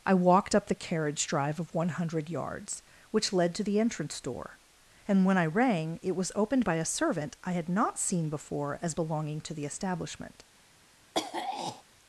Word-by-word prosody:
I 195 Hz, -, +6 dB
walked 185 Hz, +2 st, +6 dB
up 205 Hz, 0 st, +4 dB
the 200 Hz, -, +1 dB
carriage 155 Hz, -5 st, -1 dB
drive 150 Hz, 0 st, 0 dB
of 165 Hz, -2 st, -6 dB
one 170 Hz, 0 st, +1 dB
hundred 165 Hz, -1 st, -3 dB
yards, 195 Hz, +4 st, -6 dB, 0.3 s
which 220 Hz, -1 st, +2 dB
led 175 Hz, -1 st, +3 dB
to 210 Hz, -, -1 dB
the 210 Hz, 0 st, +2 dB
entrance 215 Hz, -10 st, -1 dB
door; -, -, -9 dB, 0.5 s
and 195 Hz, -2 st, +6 dB
when 195 Hz, -1 st, +5 dB
I 175 Hz, -, +5 dB
rang, 165 Hz, -4 st, +2 dB
it 185 Hz, -1 st, -1 dB
was 185 Hz, -2 st, -1 dB
opened 230 Hz, +4 st, +3 dB
by 180 Hz, -6 st, +2 dB
a 160 Hz, 0 st, -1 dB
servant 275 Hz, -, 0 dB
I 185 Hz, -, -3 dB
had 175 Hz, -1 st, -3 dB
not 215 Hz, +7 st, +2 dB
seen 170 Hz, -5 st, +1 dB
before 145 Hz, -1 st, -5 dB
as 170 Hz, -3 st, -2 dB
belonging 155 Hz, -2 st, -3 dB
to 165 Hz, -, -8 dB
the 150 Hz, -2 st, -7 dB
establishment. 180 Hz, +5 st, -6 dB
175 Hz, 180 wpm, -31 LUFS, 160-200 Hz, 0.5 s, I